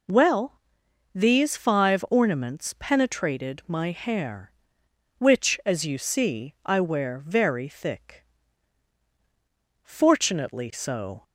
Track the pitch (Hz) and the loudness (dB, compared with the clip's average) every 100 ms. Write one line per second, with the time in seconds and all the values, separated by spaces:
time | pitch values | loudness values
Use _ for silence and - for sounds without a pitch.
0 | - 208 339 220 254 _ _ _ _ _ | 2 4 4 2 -4 _ _ _ _ _
1 | _ 185 220 254 294 - - 202 196 190 | _ 0 4 4 2 0 0 4 4 2
2 | - 247 226 147 120 135 - - - 277 | 2 2 4 0 -4 -8 -12 -12 0 0
3 | 262 - 165 131 131 139 - 165 170 170 | 2 -2 -4 -4 -8 -10 -6 -4 -4 -6
4 | 233 214 135 104 95 _ _ _ _ _ | -6 -4 -4 -8 -16 _ _ _ _ _
5 | _ _ 262 254 - - - 175 156 135 | _ _ 4 4 2 -2 -2 -2 -4 -6
6 | - - 233 113 131 _ - 190 175 151 | -4 -2 -2 -2 -10 _ -2 -2 0 -2
7 | 131 127 147 220 196 123 139 - 170 104 | -4 -8 -4 0 0 -2 -8 -8 -8 -8
8 | - - _ _ _ _ _ _ _ _ | -14 -20 _ _ _ _ _ _ _ _
9 | _ _ _ _ _ _ _ _ _ - | _ _ _ _ _ _ _ _ _ 2
10 | 311 311 - 180 135 120 120 - - 120 | 4 4 2 -2 -4 -8 -10 -8 -8 -6
11 | 98 98 _ | -6 -10 _